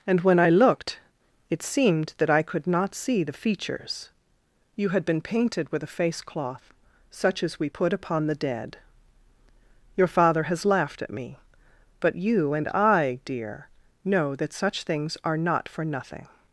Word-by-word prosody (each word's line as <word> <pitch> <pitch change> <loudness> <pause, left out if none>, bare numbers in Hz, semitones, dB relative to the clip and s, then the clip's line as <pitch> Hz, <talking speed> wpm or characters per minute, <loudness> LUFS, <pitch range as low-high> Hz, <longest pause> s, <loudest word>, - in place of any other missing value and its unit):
And 185 -2 +4
when 185 -1 +6
I 175 0 +7
looked 185 +10 +5 0.5
it - - -3
seemed 180 - +2
that 155 -1 +1
I 150 +1 +6
could 160 0 -5
not 180 +3 0
see 235 - 0
the 150 - -7
features; 205 - -4 0.7
you 200 -1 -1
had 190 -3 0
been 165 -2 0
painted 225 -3 -1
with 155 -1 -3
a 155 - -10
face 170 -3 -1
cloth, 125 -1 -9 0.4
such 190 -1 0
as 170 - -3
we 155 - -2
put 175 +5 -1
upon 165 -6 -2
the 155 - 0
dead. 130 -7 -5 1.2
Your 185 -1 +6
father 165 -2 +4
has 170 +3 -3
laughed 190 -7 +2
at - - -10
me, - - -10 0.6
but - - +2
you 185 -7 +1
and 150 0 -2
I, 170 -12 +4
dear, 115 -6 -8 0.4
know 155 -8 +1
that 155 -1 -4
such 195 +1 -2
things 155 -2 -3
are 160 -1 0
not 165 0 0
for 160 - -8
nothing. 145 -5 -7
165 Hz, 170 wpm, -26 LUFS, 155-190 Hz, 1.2 s, I